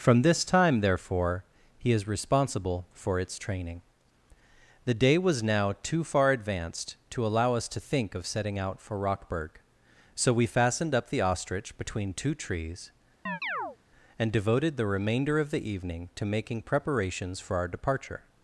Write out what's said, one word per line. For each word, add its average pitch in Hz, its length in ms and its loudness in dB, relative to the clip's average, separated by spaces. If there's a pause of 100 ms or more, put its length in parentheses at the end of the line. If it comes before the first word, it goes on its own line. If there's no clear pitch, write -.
From 120 220 6
this 165 200 4
time, 175 360 4
therefore, 90 640 2 (340)
he 123 140 0
is 107 160 2
responsible 101 840 -2
for 92 280 -2
its - 180 -4
training." 87 460 -8 (1000)
The 123 100 0
day 131 240 4
was 170 240 2
now 104 400 2
too 165 200 -2
far 139 280 4
advanced 98 640 -4 (160)
to 123 120 -2
allow 113 300 2
us 117 140 -2
to - 120 -8
think 120 360 -2
of 92 100 -6
setting 104 320 -4
out 95 240 -4
for - 160 -6
Rockburg, 95 600 -4 (560)
so - 180 2
we 117 140 4
fastened 127 480 2
up 120 160 0
the 131 100 0
ostrich 92 560 -2
between 101 380 -4
two 143 180 -2
trees, 85 560 -6 (1300)
and 113 140 0
devoted 123 460 2
the 113 80 0
remainder 113 520 0
of 147 140 -2
the 156 80 -2
evening 90 560 -6
to - 80 -6
making 107 380 -2
preparations 101 800 -2
for 95 160 -2
our 87 100 0
departure. - 560 -4 (200)